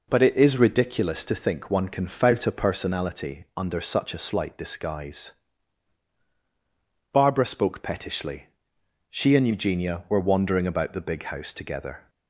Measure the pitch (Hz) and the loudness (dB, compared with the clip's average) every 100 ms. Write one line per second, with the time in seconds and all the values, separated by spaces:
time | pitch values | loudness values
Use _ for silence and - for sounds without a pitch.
0 | _ 127 131 127 143 123 117 - 120 - | _ 4 4 6 4 6 4 4 0 0
1 | 90 80 - 110 - 78 - 95 92 - | -2 -2 -4 -2 -2 -4 -2 -2 -2 -4
2 | 90 - 123 117 - - 101 95 92 92 | -6 2 2 4 -2 0 0 0 -2 -2
3 | 90 - 71 71 - - 92 85 - 107 | -4 -6 -8 -10 -14 -8 -4 -4 -2 -2
4 | - 82 - 98 76 - 80 - 82 76 | -4 -6 -2 -2 -4 -6 -6 -4 -4 -6
5 | 73 - - _ _ _ _ _ _ _ | -10 -10 -10 _ _ _ _ _ _ _
6 | _ _ _ _ _ _ _ _ _ _ | _ _ _ _ _ _ _ _ _ _
7 | _ 139 139 131 123 - 98 - - 85 | _ 2 4 2 0 0 -2 -2 -8 -6
8 | 87 - 76 71 _ _ _ _ _ _ | -4 -4 -6 -10 _ _ _ _ _ _
9 | _ - 139 139 127 104 101 90 90 85 | _ -2 4 4 4 0 0 0 -2 -6
10 | - 104 92 95 95 92 90 85 80 95 | 0 0 4 2 4 2 0 -2 -4 -6
11 | 85 80 - 71 - - - 69 67 65 | -6 -8 -8 -8 -8 -8 -8 -8 -8 -14
12 | _ _ | _ _